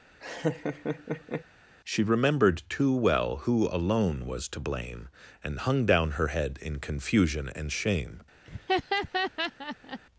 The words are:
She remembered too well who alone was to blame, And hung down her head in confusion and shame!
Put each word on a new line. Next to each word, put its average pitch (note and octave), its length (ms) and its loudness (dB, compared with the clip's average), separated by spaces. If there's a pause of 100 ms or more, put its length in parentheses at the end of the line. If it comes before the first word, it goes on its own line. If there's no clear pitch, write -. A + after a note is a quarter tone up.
(1800)
She - 200 0
remembered A2+ 640 4
too C3+ 260 2
well C2+ 480 2
who A#2 240 2
alone F2 580 0
was B1+ 240 -6
to - 120 -10
blame, B1 480 -6 (340)
And D2 160 -6
hung C3 300 2
down E2 240 6
her D#2 160 0
head C#2+ 340 -2
in D2 180 -6
confusion D2+ 760 2
and D2+ 180 -6
shame! B1+ 480 -2 (2000)